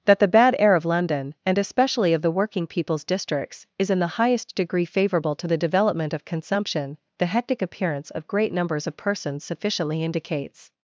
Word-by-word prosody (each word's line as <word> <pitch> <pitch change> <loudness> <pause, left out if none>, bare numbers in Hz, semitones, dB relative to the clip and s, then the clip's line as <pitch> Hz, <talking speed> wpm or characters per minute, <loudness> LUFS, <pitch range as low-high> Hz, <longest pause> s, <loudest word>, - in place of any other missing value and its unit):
That 200 -1 +7
the 205 - +6
bad 240 +6 +7
air 205 -2 +7
of 165 - +1
London, 165 -5 -1
and 185 0 +2
especially 230 -2 +2
of 160 - 0
the 170 - +3
working 195 0 -1
people's 160 -2 -3
districts, 155 -4 -4
is 195 +1 0
in 190 - +2
the 170 -2 -2
highest 235 0 +1
degree 180 -2 0
favourable 175 -4 0
to 175 - -7
the 165 -1 +2
development 170 -1 +1
of 150 -2 -5
consumption, 160 -4 -3 0.2
the 180 - +2
hectic 240 +5 -1
appearance 170 -5 -3
of 160 - -9
great 210 +2 0
numbers 175 -4 -2
of 155 - -6
persons 150 -8 -4
sufficiently 165 -3 -3
indicates. 160 -3 -5
175 Hz, 185 wpm, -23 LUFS, 160-200 Hz, 0.2 s, That